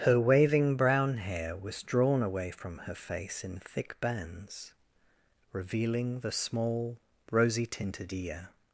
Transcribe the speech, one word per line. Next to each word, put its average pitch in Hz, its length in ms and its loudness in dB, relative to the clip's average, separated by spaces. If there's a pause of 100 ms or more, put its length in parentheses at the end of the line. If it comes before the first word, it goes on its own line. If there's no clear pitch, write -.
Her 123 180 6
waving 143 580 6
brown 135 400 2
hair 87 380 -4
was 98 280 -10
drawn 127 400 4
away 92 260 -2
from 87 300 -10 (100)
her 90 60 -8
face - 480 -8
in 92 160 -10
thick - 420 -8
bands, 98 720 -8 (800)
revealing 117 680 -2
the 117 120 -4
small, 117 680 -2 (280)
rosy 117 360 4
tinted 98 480 -6
ear. 90 340 -6 (260)